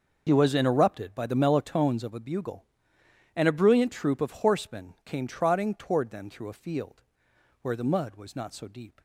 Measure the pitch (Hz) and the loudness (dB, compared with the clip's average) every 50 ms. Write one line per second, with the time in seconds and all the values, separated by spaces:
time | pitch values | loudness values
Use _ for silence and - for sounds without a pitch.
0 | _ _ _ _ _ 160 147 139 147 139 135 139 131 131 123 135 165 208 _ - | _ _ _ _ _ 4 4 6 4 4 2 2 2 2 4 4 4 4 _ -4
1 | 101 92 - - 117 117 127 127 139 143 147 147 - - - 165 151 139 123 113 | -14 -12 -8 -8 -6 -2 0 2 4 4 4 2 0 -2 -2 0 0 0 0 -2
2 | 120 110 107 117 113 131 160 202 175 - 92 95 _ _ _ _ _ _ _ _ | -6 -8 -10 -12 -10 -8 -8 -8 -8 -8 -12 -12 _ _ _ _ _ _ _ _
3 | _ _ _ _ _ _ _ 165 156 160 156 147 190 208 233 247 247 247 - - | _ _ _ _ _ _ _ 2 2 2 4 6 6 6 6 6 4 0 -4 -2
4 | - 147 139 - 156 - - - - 214 208 - - - - 101 92 92 92 _ | -2 -2 0 0 -2 -6 -4 0 2 2 2 2 -4 -12 -12 -14 -14 -14 -20 _
5 | _ - - 139 127 120 - - 170 165 175 185 202 214 196 _ - - 185 156 | _ -10 -6 -6 -6 -8 -4 -2 0 2 2 0 0 -4 -6 _ -6 -2 -2 -2
6 | 127 113 107 101 98 101 - - 113 104 101 - _ 170 165 139 104 - - _ | -2 -2 -8 -14 -14 -14 -14 -12 -12 -14 -14 -12 _ -6 -6 -6 -6 -8 -14 _
7 | _ _ _ _ _ _ _ _ _ _ _ _ _ 131 120 113 120 131 175 190 | _ _ _ _ _ _ _ _ _ _ _ _ _ -6 -4 -2 -2 0 0 -2
8 | 147 110 98 101 101 101 - 135 113 101 - - 117 101 104 123 117 98 _ _ | -2 -6 -12 -16 -20 -14 -12 -10 -12 -10 -12 -14 -16 -14 -14 -16 -18 -18 _ _